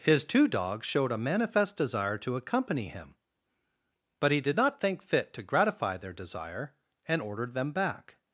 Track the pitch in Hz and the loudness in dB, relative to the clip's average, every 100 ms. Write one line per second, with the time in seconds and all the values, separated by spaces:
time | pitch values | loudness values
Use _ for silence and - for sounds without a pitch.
0 | - 151 - 247 294 110 90 107 - 143 | 6 4 4 4 4 2 -2 -4 0 0
1 | 131 113 123 202 233 208 196 - 135 110 | 2 0 0 0 2 2 0 0 0 0
2 | 98 107 - 127 - 247 262 147 92 92 | 0 -2 -4 -4 0 -2 0 -4 -4 -10
3 | 76 - _ _ _ _ _ _ _ _ | -14 -20 _ _ _ _ _ _ _ _
4 | _ _ 143 147 139 165 269 285 196 185 | _ _ 2 2 2 2 2 2 -4 -4
5 | - 147 - - 98 143 208 202 104 92 | 0 0 0 -10 0 2 2 0 -4 -4
6 | 95 87 90 87 80 92 147 _ _ _ | -8 -10 -10 -8 -8 -10 -10 _ _ _
7 | - 165 107 104 123 127 139 165 185 - | -4 -4 -4 -6 -4 -2 -2 -2 -4 -4
8 | - _ _ | -14 _ _